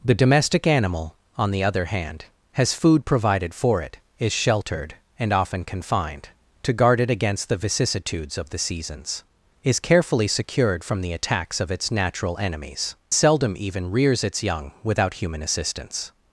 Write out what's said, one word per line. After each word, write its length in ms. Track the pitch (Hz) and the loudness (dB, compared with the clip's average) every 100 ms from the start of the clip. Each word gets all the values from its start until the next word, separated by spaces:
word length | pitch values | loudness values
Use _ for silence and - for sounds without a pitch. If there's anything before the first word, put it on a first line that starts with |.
The 200 | 120 110 | 2 4
domestic 420 | 131 143 - 175 | 6 6 4 2
animal, 500 | 165 143 95 85 80 _ _ - | 2 2 2 -2 -6 _ _ -4
on 140 | 104 | -2
the 120 | 98 | 2
other 220 | 98 95 | 0 0
hand, 400 | 87 95 82 87 - _ _ | -2 -4 -6 -12 -18 _ _
has 200 | - 123 | 0 0
food 320 | - 165 156 | 4 4 4
provided 480 | - 135 107 98 87 | 4 2 2 0 -2
for 300 | - 127 104 | -2 2 2
it, 160 | 67 - _ _ | -2 -14 _ _
is 160 | 113 | -2
sheltered, 640 | - - 107 - 80 73 - _ - | 0 0 0 -2 -6 -8 -14 _ -6
and 120 | 113 | 0
often 320 | 98 92 95 | 2 2 -4
confined, 680 | 87 95 - 107 78 71 - _ _ _ | -6 -8 -2 -2 -2 -10 -18 _ _ _
to 100 | - | -4
guard 260 | 117 120 123 | 4 4 6
it 120 | 123 | 2
against 380 | 107 107 101 - | 0 0 -2 -4
the 80 | 98 | -2
vicissitudes 760 | 104 - 127 92 - 82 73 | -2 0 0 -2 -4 -6 -6
of 140 | - 76 | -8 -8
the 80 | 90 | -6
seasons, 680 | - 85 - 69 - - _ _ _ _ | -4 -6 -8 -10 -10 -10 _ _ _ _
is 160 | 135 120 | -2 -2
carefully 480 | - 175 - 131 104 | 4 4 6 0 2
secured 560 | - 107 - 117 85 | 0 -2 0 0 0
from 180 | - 104 | -4 -4
the 120 | 87 | -4
attacks 460 | 85 - 98 82 - | -6 -2 -4 -4 -6
of 100 | 90 | -4
its 220 | 92 - | -4 -2
natural 440 | 110 90 - 92 87 | 0 -2 -2 -4 -2
enemies, 560 | 101 78 71 71 - - _ | -4 -4 -10 -8 -10 -10 _
seldom 400 | - 151 151 127 92 | 4 4 4 2 -2
even 360 | 101 95 90 | -4 -4 -2
rears 320 | 107 139 120 | 2 2 2
its 180 | 104 - | -2 -2
young 300 | 104 82 67 - | -2 -4 -6 -8
without 320 | 110 104 95 | -2 2 0
human 280 | - 85 78 | 0 -6 -4
assistance. 680 | 76 - 76 - 58 - - _ _ | -4 -4 -4 -8 -10 -10 -10 _ _